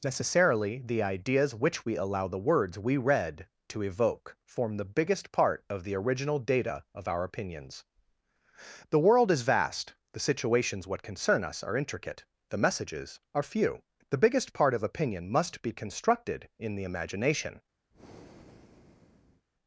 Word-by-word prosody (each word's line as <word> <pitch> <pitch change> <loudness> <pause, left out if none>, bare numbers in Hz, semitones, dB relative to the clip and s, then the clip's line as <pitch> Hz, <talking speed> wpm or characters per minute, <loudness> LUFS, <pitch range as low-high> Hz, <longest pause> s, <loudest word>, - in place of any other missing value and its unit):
Necessarily 130 - +3
the 115 -3 -1
ideas 115 +9 +1
which 155 +10 0
we 115 -2 -1
allow 95 -1 -2
the 95 +1 -6
words 95 -1 +2
we 125 +7 +1
read 140 +1 +1 0.2
to 105 - -5
evoke 100 -3 -1
form 110 -4 -3
the 100 -1 -7
biggest 165 - 0
part - - +2
of 100 -3 -6
the 100 - -5
original 130 +9 0
data 125 -1 -1
of - - -11
our 85 +1 -1
opinions. 85 - -10 1.0
The 155 - +4
world 230 +8 +7
is 160 -9 +3
vast, 130 +2 +1 0.2
the - - -10
situations 115 -6 +1
what - - -6
concern - - +1
us - - -6
are - - -2
intricate, - - -6 0.2
the - - -5
messages - - -1 0.2
are 145 - +2
few, 440 - -1 0.3
the - - 0
biggest 245 +3 +4
part 145 -5 +4
of 120 - -1
opinion 105 - -3
must 155 +9 0
be 115 - -3
constructed 225 - -2
in 110 -1 -6
the 100 -1 -6
imagination. 95 - -2
120 Hz, 150 wpm, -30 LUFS, 100-145 Hz, 1.0 s, world